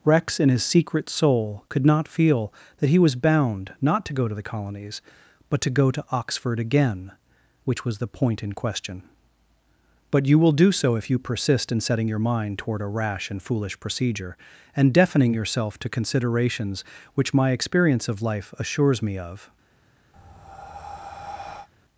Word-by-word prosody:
Rex 160 +2 +3
in 145 -4 +5
his 125 -4 +2
secret 160 -2 +1
soul 110 -9 +1
could 145 -2 -1
not 150 0 +4
feel 150 - +2 0.3
that 145 - +2
he 170 - +5
was 165 -6 +6
bound 125 -8 +1
not 155 +11 +2
to 150 - -8
go 130 -3 -1
to 105 - -6
the 105 - -8
colonies, 105 -1 -9 0.5
but 145 - -2
to - - 0
go 135 0 +3
to 150 +3 -7
Oxford 120 -1 -3
again, 115 -6 0 0.5
which 125 - -3
was 115 -4 -4
the 120 - -4
point 115 -7 -2
in 100 -1 -7
question. 100 -4 -6 1.1
"But 140 -1 +2
you 145 +3 +6
will 165 -1 +6
do 175 +7 +6
so 135 -10 +1
if 110 +3 -5
you 125 - +2
persist 125 +1 -1
in 115 -2 0
setting 115 0 -1
your 110 -1 -3
mind 110 -3 -2
toward 110 0 -5
a 100 - -5
rash 105 -2 -4
and 100 - -7
foolish 105 -1 -5
procedure, 105 -4 -4 0.4
and 135 -1 +5
deafening 145 -8 +5
yourself 110 0 -3
to 125 - -7
considerations 115 -3 -2 0.3
which 135 +1 -1
my 130 -1 +4
experience 135 - +1
of 115 -2 -5
life 105 -4 -5
assures 140 -7 +1
me 100 -3 -4
of. 90 +3 -14
120 Hz, 165 wpm, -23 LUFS, 105-145 Hz, 1.1 s, was